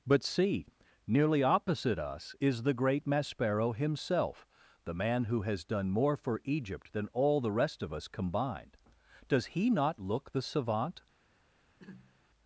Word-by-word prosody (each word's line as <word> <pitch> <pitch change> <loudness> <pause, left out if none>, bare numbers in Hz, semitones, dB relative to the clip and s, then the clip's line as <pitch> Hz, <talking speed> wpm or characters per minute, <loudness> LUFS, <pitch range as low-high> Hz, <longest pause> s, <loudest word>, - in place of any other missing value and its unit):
"But 140 +1 +5
see; 190 +2 +1 0.4
nearly 145 +5 +4
opposite 130 - +2
us - - -7
is 135 -4 +1
the 145 - +3
great 130 +4 +1
Maspero 120 -6 +1
himself 150 +2 -1 0.4
the 85 - -5
man 115 +7 0
who 115 0 0
has 100 -5 -3
done 100 -3 -2
more 140 +9 +3
for 115 -5 -3
Egypt 135 - -4
than 105 -1 -3
all 145 +3 +3
the 110 -3 0
rest - - 0
of - - -5
us - - -7
combined. 90 -2 -4 0.5
Does - - +2
he 205 +9 +1
not 155 - +2
look 105 +8 -4
the 135 - -1
savant? 120 +2 -2
125 Hz, 150 wpm, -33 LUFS, 110-145 Hz, 0.5 s, But